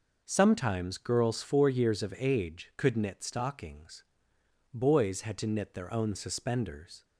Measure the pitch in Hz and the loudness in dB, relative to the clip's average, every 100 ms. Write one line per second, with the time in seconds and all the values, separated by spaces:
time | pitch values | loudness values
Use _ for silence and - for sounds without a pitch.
0 | _ _ - - 202 220 117 92 90 92 | _ _ -4 4 6 6 2 0 -4 -6
1 | - 120 117 113 - 143 143 127 117 101 | 0 2 2 0 0 4 4 4 2 2
2 | 101 - 135 131 85 82 - - 139 113 | -4 -4 0 0 -2 -10 -18 -2 0 0
3 | 104 - - 120 127 - 78 73 80 - | -4 -6 -8 -6 -6 -8 -14 -16 -20 -20
4 | _ _ _ _ _ _ _ 120 131 156 | _ _ _ _ _ _ _ 0 4 4
5 | 101 92 113 104 110 107 98 - 90 113 | 4 -2 -8 -4 -2 -2 -4 -10 -6 -2
6 | 110 95 - - - 123 110 73 82 - | -2 -4 -8 -8 -4 -4 -4 -8 -18 -20
7 | _ | _